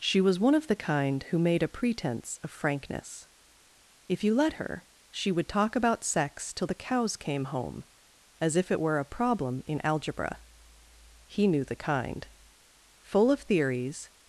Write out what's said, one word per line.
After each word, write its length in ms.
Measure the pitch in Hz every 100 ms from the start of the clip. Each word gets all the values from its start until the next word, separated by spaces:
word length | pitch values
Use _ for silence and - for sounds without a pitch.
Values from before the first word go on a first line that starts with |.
She 160 | - 196
was 200 | 190 180
one 160 | 240
of 100 | 302
the 100 | -
kind 460 | 208 - 147 139 135 -
who 80 | 165
made 240 | 170 170
a 60 | 160
pretense 720 | - 240 226 147 113 - -
of 60 | 156
frankness. 760 | - 151 143 - - - - - _ - _ _ _ _ - -
If 140 | 180
you 100 | 208
let 200 | 233 311
her 340 | - - - - _ _
she 200 | - 196
would 160 | 170 165
talk 280 | 208 214
about 280 | 247 233 -
sex 500 | - 175 143 - -
till 120 | -
the 80 | 180
cows 420 | 185 - 254 226
came 300 | - - 139
home, 400 | 135 139 76 90 - _ _ _ _ _
as 160 | 160
if 160 | 156 185
it 80 | 185
were 200 | 160 151
a 60 |
problem 580 | 139 - 247 233 131 127 -
in 160 | 147
algebra. 560 | 151 156 151 - - - - - - - - - - - -
He 200 | - 202
knew 200 | 151 131
the 100 | -
kind. 500 | - 139 - - - - - _ _ _ _ _
Full 300 | - 196 240
of 100 | 277
theories.... 680 | - 185 135 123 127 156 - _